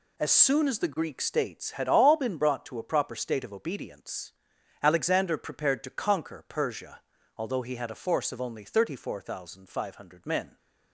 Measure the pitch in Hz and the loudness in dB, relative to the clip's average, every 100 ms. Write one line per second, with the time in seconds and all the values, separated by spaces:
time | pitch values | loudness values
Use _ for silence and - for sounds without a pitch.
0 | _ _ 151 - - 294 294 220 165 139 | _ _ 2 6 6 6 2 0 -2 -2
1 | 160 - - 160 110 85 - - 127 156 | -4 -4 -2 0 0 -6 -12 -4 2 6
2 | 269 311 254 165 151 143 - 120 110 156 | 6 6 2 2 0 0 -6 -8 0 0
3 | 143 117 - 143 113 98 160 196 107 73 | 0 -6 -2 -2 -2 -8 -6 -6 -10 -14
4 | - - - _ _ _ _ _ 147 160 | -12 -12 -12 _ _ _ _ _ 4 4
5 | 143 185 185 156 - 135 147 135 127 - | 2 2 2 -2 -4 -2 0 0 -6 -4
6 | - 190 - 87 _ 151 135 113 80 69 | 0 0 0 -14 _ -2 -2 -4 -14 -18
7 | _ _ _ - 110 131 120 123 117 110 | _ _ _ -8 -4 -2 -2 -6 -6 -6
8 | - 156 - 117 123 113 101 220 226 135 | 0 0 0 -6 -6 -8 -2 0 0 -2
9 | 131 101 - 98 90 95 95 135 104 - | -6 -6 -6 -10 -10 -16 -8 -6 -6 -10
10 | 92 87 151 156 87 _ _ _ _ | -18 -14 -4 -4 -4 _ _ _ _